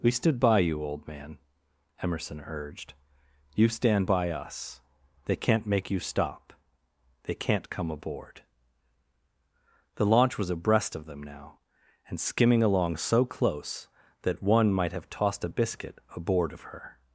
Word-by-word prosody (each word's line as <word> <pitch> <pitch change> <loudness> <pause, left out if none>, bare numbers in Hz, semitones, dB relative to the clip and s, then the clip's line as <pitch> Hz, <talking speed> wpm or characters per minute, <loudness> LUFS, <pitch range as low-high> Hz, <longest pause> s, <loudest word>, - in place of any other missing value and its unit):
"We 120 - +5
stood 125 +2 +1
by 115 -4 +6
you, 80 -4 0
old 75 0 -7
man," 75 0 -12 0.6
Emerson 80 -4 -4
urged; 75 -2 -10 0.6
"you 115 +1 +6
stand 110 -4 +2
by 90 -2 +1
us. 70 -4 -8 0.4
They - - +1
can't 110 -1 +1
make 100 -2 -1
you 95 -2 -1
stop. - - -3 0.7
They - - -3
can't - - -1
come 85 -3 -4
aboard." 75 -1 -9 1.5
The 105 - +1
launch 120 +4 +5
was 100 -4 -2
abreast 105 +5 +2
of 80 -1 -9
them 75 -2 -12
now, 75 0 -15 0.5
and - - -7
skimming 120 -1 +4
along 90 -6 +2
so 120 +3 +3
close 75 -11 -3 0.3
that - - -2
one 110 0 +5
might 90 -3 0
have 90 -3 -8
tossed 100 -1 -1
a 85 - -2
biscuit 115 +7 -3 0.2
aboard 85 -3 0
of - - -15
her. - - -15
95 Hz, 150 wpm, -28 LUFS, 80-110 Hz, 1.5 s, by